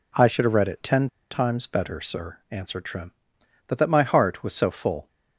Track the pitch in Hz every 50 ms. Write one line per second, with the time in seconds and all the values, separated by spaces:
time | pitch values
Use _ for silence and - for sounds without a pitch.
0 | _ _ - 147 123 117 - - 120 117 110 107 98 92 87 _ - - - 135
1 | 139 123 _ _ _ _ - - 127 120 120 120 - - - 104 87 - - 76
2 | - - - 85 85 87 - _ _ _ 110 98 95 - - 95 87 - - 92
3 | 85 90 _ _ _ _ _ _ _ _ _ _ _ - 143 - 151 160 160 147
4 | 139 - - 151 113 92 - - - 104 - - - 92 - - - 107 82 73
5 | - _ _ _ _ _ _